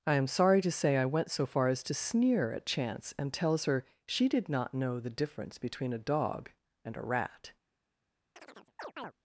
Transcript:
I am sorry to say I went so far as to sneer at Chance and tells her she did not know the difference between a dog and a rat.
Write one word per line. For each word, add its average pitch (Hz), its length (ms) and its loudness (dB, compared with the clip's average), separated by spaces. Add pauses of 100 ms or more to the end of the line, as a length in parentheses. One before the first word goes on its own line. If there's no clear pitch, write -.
I 151 100 4
am 135 120 4
sorry 190 340 6
to 180 100 0
say 143 260 2
I 131 80 4
went 151 240 0
so - 160 0
far 127 220 2
as 131 160 0
to - 100 -6
sneer 226 600 2
at - 120 -8
Chance - 520 -4
and 143 140 -4
tells 160 340 0
her 135 200 0 (220)
she - 200 2
did 262 220 0
not 131 240 -2
know 131 260 -2
the 120 100 -6
difference - 480 -6
between 123 360 -4
a 113 60 -4
dog 120 500 -2 (340)
and 113 140 -10
a - 40 -8
rat. 117 500 -4 (1700)